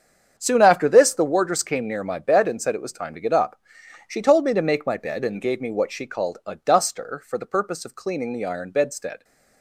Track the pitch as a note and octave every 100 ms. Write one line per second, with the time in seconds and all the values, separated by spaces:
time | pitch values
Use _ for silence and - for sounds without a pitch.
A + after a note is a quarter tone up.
0 | _ _ _ _ - B3 G3+ F3 D3 G3+
1 | C#4+ - D3 F3 F3+ E3 - C#3 A2+ G#2+
2 | F#2+ F2 G2+ E3+ G3+ A2+ C3+ G#2+ A#2 -
3 | E2 D#2+ G#2+ D#3 - - _ - - -
4 | _ A3+ G#3+ D#4+ C#4+ G3+ D#3 D3 C3+ G#2
5 | D#2+ E2 A#2+ G2+ B2 B2+ B2 G#2 G2+ -
6 | B2+ - F2+ - - F2 - F3 - -
7 | - C#3+ _ B2 - G3 G3+ E3+ - -
8 | F#3+ F3+ A#2+ A#2+ F#2+ F2 F#2 A#2 C#3+ -
9 | F2 - _ _ _ _